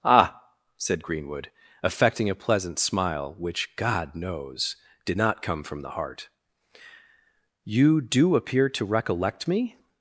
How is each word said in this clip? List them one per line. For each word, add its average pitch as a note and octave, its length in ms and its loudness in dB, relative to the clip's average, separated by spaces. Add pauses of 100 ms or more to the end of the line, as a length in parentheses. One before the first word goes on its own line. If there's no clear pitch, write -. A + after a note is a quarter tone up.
"Ah!" A#2+ 380 6 (360)
said E2+ 260 -4
Greenwood, D2 480 -8 (320)
affecting A2+ 460 2
a F#2+ 60 -2
pleasant F#2 440 -2
smile, D#2 580 -2
which, E2+ 380 -6
God F2 400 -4
knows! D#2 600 -8 (300)
did F2+ 140 -2
not G#2+ 280 0
come D#2+ 200 -4
from D2 200 -10
the C#2 80 -10
heart; - 380 -10 (1400)
"you C#3+ 360 4
do C3+ 360 4
appear C3 320 2
to - 160 -4
recollect G2+ 640 -2
me? A3 280 -2 (240)